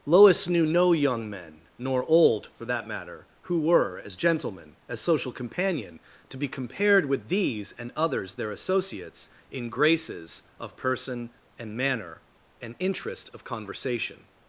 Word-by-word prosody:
Lois 185 +4 +8
knew 170 -2 +3
no 175 +3 +4
young 130 -8 0
men, 85 -6 -12 0.2
nor 130 0 -1
old, 160 -10 +5
for - - -14
that - - -3
matter, - - -9
who 170 -2 -1
were, 150 - +3
as 100 - -9
gentlemen, 95 - -1
as 120 -2 -2
social 150 -7 +1
companion, 125 - -4 0.3
to 135 - -9
be 145 +1 -2
compared 190 - +2
with 135 -1 -2
these 125 - -1
and 120 0 -10
others 155 - -1
their 105 - -4
associates 190 - -1 0.2
in 125 -3 -6
graces 150 - +2 0.2
of - - -12
person 125 -2 -2 0.3
and 110 -2 -10
manner, 125 -7 -2 0.4
and 120 0 -10
interest 185 +1 -2
of - - -16
conversation. 115 +1 -3
130 Hz, 150 wpm, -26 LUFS, 110-165 Hz, 0.4 s, Lois